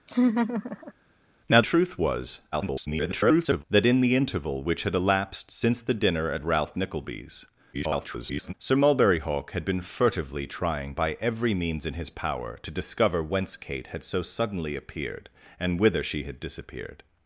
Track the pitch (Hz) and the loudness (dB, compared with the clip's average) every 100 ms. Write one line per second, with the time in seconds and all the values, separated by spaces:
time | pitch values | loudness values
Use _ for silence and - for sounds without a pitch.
0 | - - 247 220 226 233 233 202 - _ | -2 2 4 4 0 -2 -6 -14 -16 _
1 | _ _ _ _ _ 117 113 165 175 - | _ _ _ _ _ 6 6 2 2 0
2 | 76 62 64 - _ 78 - 67 76 78 | 0 0 -4 -10 _ -4 -2 -4 -2 -2
3 | 80 - 107 160 165 80 - 104 117 127 | -2 2 4 4 4 -2 2 4 6 4
4 | 127 127 139 90 71 67 71 82 104 90 | 4 4 2 0 -2 -2 0 0 0 2
5 | 95 95 98 - - - 117 120 - 113 | 2 2 0 -8 -8 0 2 2 -2 2
6 | 98 82 80 73 76 80 73 - 95 80 | 2 2 -2 -2 0 2 2 -2 -4 -4
7 | 73 53 65 - - _ _ 69 76 69 | -6 -10 -6 -8 -8 _ _ -6 -2 -2
8 | - - 58 71 - - - 135 143 135 | -4 -10 -6 -6 -6 -6 0 4 4 6
9 | 110 85 76 71 - 92 82 92 87 - | 4 4 0 -4 -2 -4 -2 -2 -4 2
10 | 120 98 69 71 71 - 87 76 69 73 | 2 2 -6 -6 -8 -4 -2 -2 -4 -2
11 | 80 76 117 110 117 95 85 80 78 73 | -2 0 -4 0 0 0 0 -2 -4 -6
12 | 76 - 80 67 58 57 - 80 - - | -6 -4 -4 -4 -8 -10 -8 -6 -4 0
13 | 107 85 78 95 92 - - 67 - 80 | 2 2 -2 -2 -2 -6 -6 -10 -8 -10
14 | - 95 85 - 113 98 78 69 - 85 | -4 -4 -4 -2 -2 -2 -4 -6 -8 -8
15 | 65 50 - _ - - 90 87 107 80 | -6 -8 -14 _ -20 -6 -2 4 4 4
16 | 69 78 67 64 71 - - 62 50 - | -2 -6 -8 -10 -8 -8 -10 -12 -12 -16
17 | _ _ | _ _